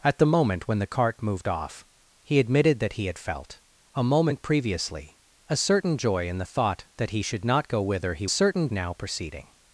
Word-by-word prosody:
At 145 Hz, 0 st, +3 dB
the 155 Hz, -, +7 dB
moment 150 Hz, -, +2 dB
when 110 Hz, -2 st, 0 dB
the 100 Hz, -, -2 dB
cart 115 Hz, -1 st, 0 dB
moved 100 Hz, -5 st, -4 dB
off, -, -, -5 dB, 0.4 s
he 145 Hz, -2 st, +3 dB
admitted 145 Hz, +4 st, +4 dB
that 105 Hz, -3 st, -2 dB
he 105 Hz, -, -4 dB
had 90 Hz, -3 st, -5 dB
felt, -, -, -8 dB, 0.3 s
a 130 Hz, -, -1 dB
moment 145 Hz, +2 st, +3 dB
previously, 90 Hz, -, -2 dB, 0.3 s
a 155 Hz, -, +1 dB
certain 190 Hz, -1 st, +3 dB
joy 90 Hz, -7 st, 0 dB
in 90 Hz, +1 st, -5 dB
the 95 Hz, -, -5 dB
thought -, -, -1 dB
that -, -, -3 dB
he 110 Hz, 0 st, -2 dB
should 115 Hz, +3 st, -4 dB
not 145 Hz, +5 st, +2 dB
go 110 Hz, -3 st, 0 dB
whither 95 Hz, -2 st, -2 dB
he 100 Hz, +4 st, -6 dB
certain 185 Hz, -, +3 dB
now 90 Hz, -4 st, -3 dB
proceeding. -, -, -8 dB
115 Hz, 205 wpm, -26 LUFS, 95-150 Hz, 0.4 s, the